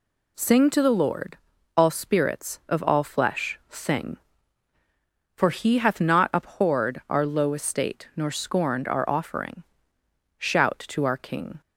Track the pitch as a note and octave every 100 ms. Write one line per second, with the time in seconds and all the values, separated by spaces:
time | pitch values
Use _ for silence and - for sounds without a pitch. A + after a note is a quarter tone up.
0 | _ _ _ - - A#3+ C#4+ D4 C4+ A3
1 | C#3 - - - _ _ _ - E3 -
2 | - G3 C#3 - - - - D#3+ F3+ D3
3 | D3 - B2+ - - - _ - - C3+
4 | - - _ _ _ _ _ _ _ _
5 | _ _ _ - F3+ - A3 A#3+ A3+ -
6 | E3 E3 - F3 - - F#3 C3+ A2+ B2+
7 | - C#3+ D3 D3 D3 D3 - - C3 -
8 | - - D3+ - - F#3 D#3 B2+ C3+ C3
9 | - D3 - - G1+ E2+ - _ _ _
10 | _ _ _ _ - F3 C3+ - - -
11 | C#3 B2+ - - - D#3 _